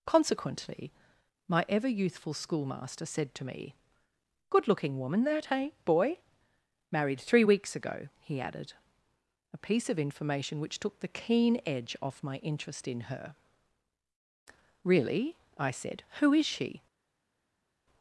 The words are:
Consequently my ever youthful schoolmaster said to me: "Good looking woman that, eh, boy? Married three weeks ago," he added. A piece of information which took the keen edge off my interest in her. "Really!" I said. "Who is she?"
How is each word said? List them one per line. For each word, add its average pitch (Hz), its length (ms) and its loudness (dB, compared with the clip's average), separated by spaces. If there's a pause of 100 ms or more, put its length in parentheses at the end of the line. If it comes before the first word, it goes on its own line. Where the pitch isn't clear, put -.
Consequently - 840 0 (560)
my 165 200 2
ever 214 200 0
youthful 196 460 -2
schoolmaster 139 720 -6
said 151 300 -6
to 139 100 -8
me: - 300 -10 (760)
"Good - 180 4
looking 151 300 2
woman 147 280 0
that, 302 260 -2
eh, 269 180 0 (160)
boy? 196 340 4 (720)
Married 143 300 0
three 240 220 8
weeks 202 340 6
ago," - 320 -8 (140)
he 143 180 -6
added. - 360 -8 (760)
A - 40 -16
piece - 320 0
of 180 100 0
information 147 600 -4
which - 180 -8
took - 220 -8
the - 80 -8
keen 233 560 2
edge 127 360 -4
off - 220 -6
my 139 140 -6
interest - 500 -6
in 120 140 -6
her. 135 340 -10 (1500)
"Really!" 185 520 2 (200)
I 139 140 0
said. - 340 -10 (160)
"Who 285 120 6
is 311 140 4
she?" - 340 -6 (1200)